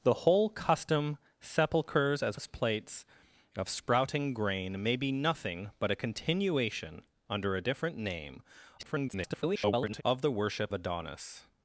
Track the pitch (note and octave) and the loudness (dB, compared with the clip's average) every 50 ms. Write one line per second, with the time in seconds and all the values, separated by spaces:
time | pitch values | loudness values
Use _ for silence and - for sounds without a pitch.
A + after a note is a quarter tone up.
0 | _ C3 A#2 - - E3 F3+ G3+ G#3+ G#3+ - - - - D#3+ - - - D#3 D3 | _ 4 2 6 6 6 6 6 4 0 -2 -2 2 2 2 2 2 0 0 2
1 | D3 D3+ D3+ - _ _ _ _ - - - - D#3 - - E3 D3 - - D3+ | 2 -2 -4 -6 _ _ _ _ -18 -2 2 2 2 4 2 0 0 4 2 4
2 | C#3+ C#3+ C#3+ C#3+ C3 A2 G#2 - - - - - C3 A#2 G#2+ A2 A2 - - - | 4 4 2 2 0 -2 -2 -4 -10 -14 -4 -2 0 0 0 0 -4 -8 -16 -16
3 | - _ - - - _ _ _ _ _ _ - - - - - - - A#2+ B2+ | -16 _ -20 -20 -20 _ _ _ _ _ _ -6 -6 -4 -6 -8 0 4 4 4
4 | C3+ C3+ - D3 C#3+ C#3+ B2+ A2 G#2+ G2+ F#2+ F#2+ F#2 F#2 F#2+ G2 G2+ A2+ B2 B2+ | 4 2 0 -2 -2 -2 0 0 0 0 0 0 -2 -4 -4 -2 0 0 0 0
5 | C#3 C3+ C3+ C3+ C#3+ D#3+ D#3+ - - G2 E2+ E2+ G2+ G2+ - _ G#2+ G2 G2+ - | 0 0 0 2 2 0 0 0 -4 -6 -6 -6 -8 -10 -4 _ 0 0 0 0
6 | - A#2+ G#2+ - - - E3 F#3+ G3+ F#3+ E3 C3+ A#2+ G#2+ - - - E2 D#2 - | -2 -4 -4 -4 -2 0 0 2 2 2 2 2 0 0 -2 -6 -10 -10 -12 -14
7 | - _ _ _ _ _ G2 G#2 F#2+ G2 F#2+ F#2 F2+ A#2+ C3+ - - E3+ D#3+ - | -18 _ _ _ _ _ -4 -2 0 0 0 0 0 -2 -2 -2 -4 -6 -4 -4
8 | A2 G2 F2+ E2 D2+ C#2 C2+ - - _ - - - - - - - - - D3 | -4 -4 -4 -4 -8 -10 -14 -16 -20 _ -20 -20 -20 -20 -18 -18 -8 -4 -2 -2
9 | C#3 B2 - F#2+ F2 - - - - D#3+ G3 - - G#2 G#2 A#2+ A#2 G#2 A2 - | -2 -2 -2 -4 -4 -4 -4 -2 0 -2 0 2 2 2 2 2 0 -2 -4 -2
10 | - A#2+ B2+ B2+ C#3 D3+ A#2+ G2+ G#2 G#2 - - G#2+ - G2+ F#2 E2+ F#2 F2 E2+ | 2 0 2 2 2 0 2 2 0 0 0 -2 -2 -2 -2 -4 -2 -4 -4 -4
11 | D#2+ D2+ C#2+ - - - - - - _ _ _ | -6 -8 -12 -12 -14 -16 -16 -18 -20 _ _ _